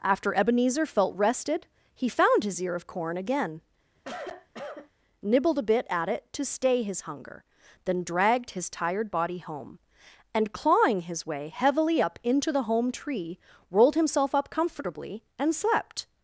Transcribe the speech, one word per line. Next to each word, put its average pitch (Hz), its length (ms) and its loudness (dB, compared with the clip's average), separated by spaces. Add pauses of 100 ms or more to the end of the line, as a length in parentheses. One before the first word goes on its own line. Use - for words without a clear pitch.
After 196 300 0
Ebenezer 240 520 2
felt - 300 0
rested, 240 520 0 (260)
he 254 160 -2
found 403 340 4
his 185 180 -4
ear 180 140 -2
of 175 120 -8
corn 170 300 -4
again, 190 440 -4 (1600)
nibbled 262 360 2
a 262 40 -2
bit 214 260 2
at 170 200 -2
it - 240 -4
to 285 120 -6
stay 254 380 0
his 196 200 -6
hunger, - 420 -14 (400)
then 180 180 0
dragged 202 480 2
his - 180 -8
tired 196 420 -2
body 175 280 -2
home, 147 400 -12 (560)
and 220 180 2
clawing 302 500 4
his 170 220 -8
way 147 240 -6
heavily 285 540 2
up 170 240 0
into 277 280 2
the 269 120 0
home 226 260 0
tree, 190 480 -6 (320)
rolled 226 260 6
himself 294 380 2
up 277 160 2
comfortably 196 760 -4 (140)
and 302 160 2
slept. - 520 -2 (180)